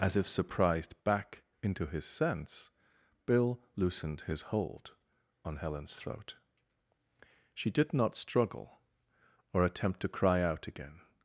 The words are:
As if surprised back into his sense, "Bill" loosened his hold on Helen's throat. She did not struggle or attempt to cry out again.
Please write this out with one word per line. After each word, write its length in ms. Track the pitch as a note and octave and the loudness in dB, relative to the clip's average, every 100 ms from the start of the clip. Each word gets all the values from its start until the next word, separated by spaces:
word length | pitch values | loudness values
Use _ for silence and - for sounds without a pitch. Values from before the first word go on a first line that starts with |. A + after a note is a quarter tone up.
As 140 | F#2 | 4
if 120 | G2+ F#2 | 2 0
surprised 680 | - F2+ - F2+ E2 - - | -2 -2 2 4 4 -4 -4
back 400 | - G#2 - - _ _ | 0 0 -2 -18 _ _
into 240 | G#2 F#2 | -4 -2
his 200 | D2+ D#2 | -2 -4
sense, 680 | - - D#3+ F2+ D2+ - - _ _ _ _ _ - | -6 -2 -2 -2 -8 -12 -14 _ _ _ _ _ 2
"Bill" 360 | B2 A#2+ B2 _ | 4 4 -2 _
loosened 460 | - F2+ - D#2 D2+ | 0 0 0 -6 -6
his 200 | - D#2+ | -4 -6
hold 520 | - G#2+ E2+ - - _ _ _ _ _ | -2 -2 -2 -8 -18 _ _ _ _ _
on 120 | E2 | -8
Helen's 420 | D2+ E2 D2 C#2+ - | -6 -4 -6 -10 -12
throat. 400 | - - - - _ _ _ _ _ _ _ _ - _ _ | -10 -10 -12 -20 _ _ _ _ _ _ _ _ -20 _ _
She 160 | - A2+ | -4 0
did 240 | D3 D3+ | 2 2
not 200 | C#3 A2 | 2 0
struggle 600 | - - B2 A2+ A1+ - - _ _ _ _ _ _ _ | -2 0 2 2 -2 -14 -18 _ _ _ _ _ _ _
or 100 | F#2 | 2
attempt 380 | F2+ - G2 F#2 | 2 2 -2 -2
to 80 | - | -6
cry 320 | - F#2+ F2+ | 2 4 4
out 260 | F2 E2 - | 2 -2 -8
again. 320 | - C#2+ D#2 _ _ | -12 -14 -16 _ _